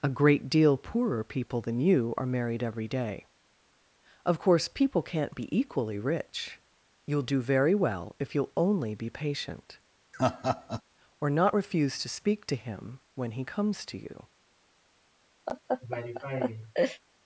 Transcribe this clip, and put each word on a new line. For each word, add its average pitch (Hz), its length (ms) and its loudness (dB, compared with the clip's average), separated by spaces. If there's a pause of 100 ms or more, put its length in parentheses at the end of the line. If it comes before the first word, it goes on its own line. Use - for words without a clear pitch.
"A 143 60 2
great 143 400 4
deal 156 280 6
poorer 180 460 -2
people 123 380 -4
than 120 180 -2
you 131 380 4
are - 80 -2
married 120 380 -2
every 113 240 -4
day. 113 400 -4 (960)
Of 175 140 2
course 170 280 6
people 269 360 2
can't - 320 -4
be 120 200 -6
equally 113 440 0
rich. - 600 -4 (460)
You'll 147 160 0
do 135 200 0
very 135 340 4
well 107 440 -2
if - 140 -4
you'll 143 220 0
only 165 400 2
be 113 140 -6
patient, - 680 -8 (1400)
or 147 100 0
not 175 240 4
refuse 170 480 0
to - 80 -8
speak - 380 -2
to 143 100 -2
him 110 440 -10 (140)
when 120 180 -4
he 127 120 -6
comes 208 420 -2
to - 120 -10
you." - 320 -14 (3000)